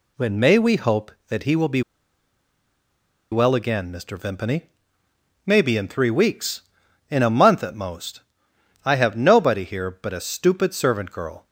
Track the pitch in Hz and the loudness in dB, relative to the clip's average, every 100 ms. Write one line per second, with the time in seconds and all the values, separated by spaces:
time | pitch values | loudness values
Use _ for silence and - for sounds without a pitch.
0 | _ - 120 101 127 214 226 220 120 107 | _ -6 -4 2 4 4 2 0 0 -2
1 | - _ _ 110 135 160 160 131 120 _ | -4 _ _ -6 -2 -2 0 -2 -4 _
2 | _ _ _ _ _ _ _ _ _ _ | _ _ _ _ _ _ _ _ _ _
3 | _ _ _ 110 120 127 120 107 90 87 | _ _ _ 0 2 2 0 -4 -4 -12
4 | - 92 101 95 113 156 _ _ _ _ | -12 -10 -8 -6 -4 -4 _ _ _ _
5 | _ _ _ _ - 208 135 110 98 - | _ _ _ _ 2 2 2 -2 -2 -2
6 | 127 120 214 - - - _ _ _ _ | 0 2 0 0 -10 -10 _ _ _ _
7 | _ 139 120 117 208 190 98 107 92 85 | _ 0 2 4 4 4 -4 -8 -10 -10
8 | - - _ _ _ _ _ _ 135 139 | -14 -16 _ _ _ _ _ _ -2 2
9 | 117 110 143 233 151 101 92 98 92 90 | 2 2 4 6 4 -2 -4 -6 -8 -8
10 | 107 90 - - 180 185 190 - 135 104 | -8 -8 -10 0 0 2 -4 0 -2 -2
11 | 92 - 80 82 _ | -6 -10 -10 -12 _